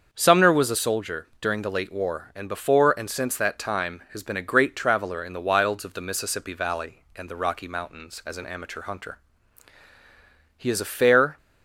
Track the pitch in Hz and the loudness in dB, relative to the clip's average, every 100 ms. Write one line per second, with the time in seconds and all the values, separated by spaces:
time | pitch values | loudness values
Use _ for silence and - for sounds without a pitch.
0 | _ - - 175 185 151 123 113 120 110 | _ 2 6 8 6 4 2 0 -2 -2
1 | 101 82 - _ 110 107 101 95 95 98 | -4 -10 -12 _ -4 -4 -4 -4 -4 -2
2 | 92 82 - 98 101 98 - 139 143 147 | -2 -4 -10 -14 -10 -6 4 6 6 2
3 | 107 - 127 - 104 - - 101 87 87 | -6 -4 -4 0 -2 -2 -4 -2 -4 -8
4 | - 104 101 98 90 127 139 - 127 110 | -14 -14 -6 -6 2 2 2 0 0 0
5 | 98 85 87 90 90 98 101 104 95 95 | 0 -8 -8 -6 2 4 4 0 -8 -10
6 | 90 95 98 101 - 85 87 85 80 - | -8 -6 -6 -6 -8 -6 -4 -4 -8 -14
7 | _ - 90 87 90 85 87 87 87 80 | _ -16 -12 -4 -4 -4 -10 -10 -10 -14
8 | 82 - - 87 90 90 87 - 92 95 | -16 -14 -12 -10 -10 -12 -10 -12 -10 -12
9 | - - _ _ _ _ _ _ - _ | -12 -16 _ _ _ _ _ _ -20 _
10 | _ _ _ _ _ _ 123 107 101 - | _ _ _ _ _ _ -2 -2 -4 4
11 | 123 123 143 - _ _ | 8 8 6 -2 _ _